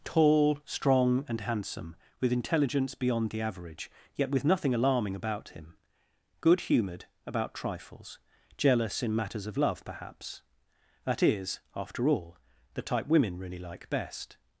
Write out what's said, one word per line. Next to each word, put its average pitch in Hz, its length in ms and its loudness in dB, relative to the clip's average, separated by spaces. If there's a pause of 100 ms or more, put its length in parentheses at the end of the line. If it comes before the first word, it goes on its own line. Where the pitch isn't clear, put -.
Tall, 151 600 4
strong 131 600 2
and 117 140 -4
handsome, 101 540 -6 (240)
with 123 140 2
intelligence 135 640 0
beyond 117 340 0
the 110 120 -4
average, 87 480 -6 (260)
yet 135 160 0
with 135 140 2
nothing 143 280 4
alarming 120 420 2
about 107 340 -4
him, 82 260 -16 (640)
good 175 220 6
humoured 98 440 0 (200)
about 113 280 -2
trifles, - 640 -8 (380)
jealous 120 460 2
in 110 120 0
matters 104 320 -2
of 104 100 -6
love 123 280 0
perhaps - 560 -12 (600)
that 123 200 0
is, 101 360 0 (160)
after 104 320 -2
all, 90 300 -2 (360)
the 131 80 -6
type 120 260 -2
women 127 300 2
really 92 220 -8
like 87 300 -10
best. - 480 -6 (240)